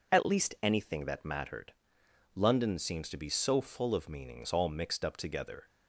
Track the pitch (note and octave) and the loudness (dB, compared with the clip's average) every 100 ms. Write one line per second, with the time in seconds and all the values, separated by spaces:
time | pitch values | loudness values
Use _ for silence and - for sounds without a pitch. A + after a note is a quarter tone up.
0 | _ F#3+ - G3 - - G#2 G#2+ - D#2 | _ 4 6 2 0 0 2 2 0 -4
1 | C#2+ C#2+ D#2 C#2+ C#2+ A1+ - _ _ _ | -4 -4 -4 -4 -6 -10 -14 _ _ _
2 | _ _ _ - G#2 B2+ A#2 F2 - E2 | _ _ _ 2 4 6 2 0 -2 -4
3 | D2+ - D2+ - - C3+ - - B2 G2 | -4 -8 -4 -2 2 2 0 -4 0 0
4 | E2 D2 B1+ A#1+ A#1+ F2 F2 D2+ E2 - | -2 -10 -10 -10 -2 0 2 0 -4 -2
5 | D#2 - E2 D2+ C#2 C2+ - _ | -4 -4 -6 -6 -6 -10 -16 _